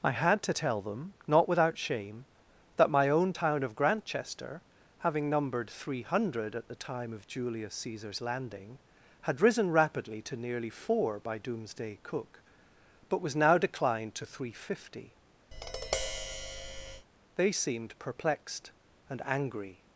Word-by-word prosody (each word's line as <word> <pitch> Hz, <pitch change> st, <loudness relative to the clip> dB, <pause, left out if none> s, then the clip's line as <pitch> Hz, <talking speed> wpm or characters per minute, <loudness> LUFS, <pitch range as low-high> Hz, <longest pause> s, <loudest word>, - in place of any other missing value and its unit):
I -, -, +4 dB
had -, -, +4 dB
to -, -, +1 dB
tell 105 Hz, -3 st, 0 dB
them, 120 Hz, -, -8 dB
not 155 Hz, +2 st, +7 dB
without 165 Hz, -2 st, +4 dB
shame, 110 Hz, +3 st, -4 dB, 0.5 s
that -, -, +8 dB
my 140 Hz, 0 st, +6 dB
own 170 Hz, +6 st, +4 dB
town 155 Hz, -5 st, +1 dB
of 120 Hz, -5 st, -4 dB
Grantchester, 155 Hz, -, -1 dB, 0.4 s
having 155 Hz, -4 st, +1 dB
numbered 130 Hz, -7 st, 0 dB
three 130 Hz, 0 st, -6 dB
hundred 155 Hz, -, 0 dB
at 115 Hz, -, -7 dB
the 120 Hz, -, -10 dB
time 120 Hz, -3 st, -7 dB
of 105 Hz, -3 st, -12 dB
Julius 115 Hz, -5 st, -5 dB
Caesar's 110 Hz, -4 st, -6 dB
landing, 120 Hz, -1 st, -6 dB, 0.4 s
had 155 Hz, -1 st, -2 dB
risen 220 Hz, -4 st, +6 dB
rapidly 155 Hz, -9 st, +3 dB
to 135 Hz, -, -7 dB
nearly 120 Hz, -1 st, -4 dB
four 215 Hz, -, 0 dB
by 110 Hz, +1 st, -5 dB
Doomsday 110 Hz, -1 st, -8 dB
Cook, -, -, -7 dB, 0.7 s
but -, -, +1 dB
was -, -, -3 dB
now 155 Hz, +3 st, +8 dB
declined 115 Hz, -, 0 dB
to -, -, -5 dB
three 125 Hz, -5 st, -8 dB
fifty. -, -, -9 dB, 2.2 s
They 190 Hz, +4 st, +5 dB
seemed 115 Hz, -, -1 dB
perplexed -, -, -3 dB, 0.4 s
and -, -, -8 dB
angry. 120 Hz, -9 st, -3 dB
125 Hz, 140 wpm, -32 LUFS, 110-155 Hz, 2.2 s, that